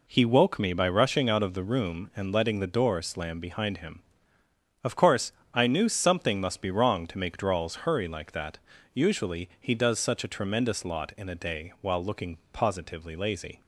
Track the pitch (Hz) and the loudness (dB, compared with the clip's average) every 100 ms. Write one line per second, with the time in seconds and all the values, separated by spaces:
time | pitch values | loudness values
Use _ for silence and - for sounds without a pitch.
0 | _ - 117 131 190 - 98 87 92 95 | _ 2 6 6 6 2 -2 2 2 4
1 | 131 - 123 107 101 92 92 131 92 82 | 4 4 2 2 0 -2 -2 -2 -2 -4
2 | 104 - 98 107 113 104 95 117 123 87 | -8 -8 -2 0 2 0 0 2 2 0
3 | - - 85 82 85 - 107 95 82 82 | -4 -6 -6 -6 -8 -4 -4 -4 -10 -14
4 | _ _ _ _ _ _ _ _ 123 - | _ _ _ _ _ _ _ _ -6 4
5 | 180 123 - _ _ 120 123 147 226 - | 6 6 0 _ _ 2 2 4 2 4
6 | 175 180 - 98 92 - 95 95 123 92 | 2 4 0 0 -2 -4 -4 2 4 2
7 | 85 98 90 - 98 90 82 - - 151 | -4 -6 -6 -2 0 0 -2 -4 -2 -2
8 | 85 80 76 82 76 - _ - _ 123 | -2 -8 -8 -8 -8 -12 _ -20 _ -2
9 | 180 202 98 85 90 - - 113 120 110 | 0 0 -4 -6 -8 -10 -2 2 2 2
10 | - 120 - - 98 107 123 98 90 82 | -2 -2 -6 -6 -2 0 0 -2 -4 -4
11 | 73 - 95 85 87 78 87 - 98 90 | -6 -10 -10 -8 -6 -6 -10 -8 -2 -2
12 | 92 104 92 82 _ - 110 92 - 82 | -2 -6 -8 -10 _ -2 -2 -2 -10 -12
13 | 82 80 104 95 - - | -10 -6 -4 -6 -10 -16